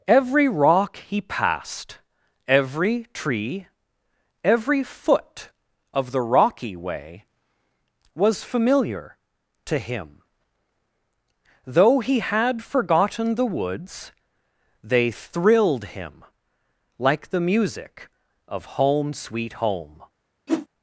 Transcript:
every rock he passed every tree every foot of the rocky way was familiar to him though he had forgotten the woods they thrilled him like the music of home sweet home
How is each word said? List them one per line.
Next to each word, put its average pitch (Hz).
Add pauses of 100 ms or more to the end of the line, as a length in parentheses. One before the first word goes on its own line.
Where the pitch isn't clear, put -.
every 262
rock 175
he -
passed - (480)
every 156
tree 139 (760)
every 240
foot - (420)
of 131
the 131
rocky 123
way 85 (920)
was 208
familiar 226 (480)
to 156
him 101 (1400)
though 196
he 240
had 226
forgotten 208
the 247
woods 131 (720)
they 120
thrilled 170
him 78 (720)
like 135
the 180
music 175 (380)
of -
home 147
sweet 117
home 82 (800)